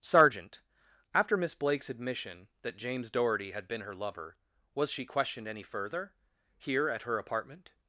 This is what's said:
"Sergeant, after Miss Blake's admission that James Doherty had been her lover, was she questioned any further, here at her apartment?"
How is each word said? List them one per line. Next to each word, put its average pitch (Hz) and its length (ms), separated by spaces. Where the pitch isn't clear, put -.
"Sergeant, 127 600
after 208 240
Miss 175 180
Blake's 143 340
admission 117 580
that 117 140
James 120 320
Doherty 107 420
had 95 160
been 113 140
her 101 140
lover, 90 420
was 143 180
she 135 140
questioned 127 420
any 107 160
further, 117 520
here 139 300
at 113 140
her 117 160
apartment?" 131 540